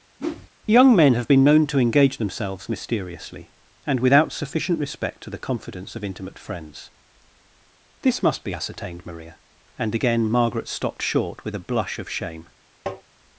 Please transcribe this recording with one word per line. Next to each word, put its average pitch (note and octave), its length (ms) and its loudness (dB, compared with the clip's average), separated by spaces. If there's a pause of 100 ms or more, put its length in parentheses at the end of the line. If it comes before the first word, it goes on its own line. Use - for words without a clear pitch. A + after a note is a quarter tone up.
(680)
Young A#3+ 300 8
men C#3+ 160 8
have A#2 160 0
been C3+ 160 6
known D3+ 260 6
to C#3 120 0
engage C3 380 4
themselves G2 520 -6
mysteriously, F#2+ 840 -8 (360)
and C3+ 120 0
without C3+ 340 4
sufficient D3+ 460 -4
respect - 440 -6
to - 80 -12
the F#2+ 80 -8
confidence F#2 580 -8
of G2+ 80 -6
intimate F#2+ 340 -8
friends." E2 520 -12 (1120)
"This - 200 0
must D#3+ 220 0
be F#2 100 -6
ascertained, F2 540 -10
Maria;" E2+ 300 -12 (420)
and A2 160 -2
again A#2 340 0
Margaret A#2+ 380 0
stopped - 340 -6
short F#2+ 440 -4
with G2+ 100 -6
a G2 80 -8
blush A2+ 380 -4
of F#2+ 100 -10
shame. E2 380 -8 (920)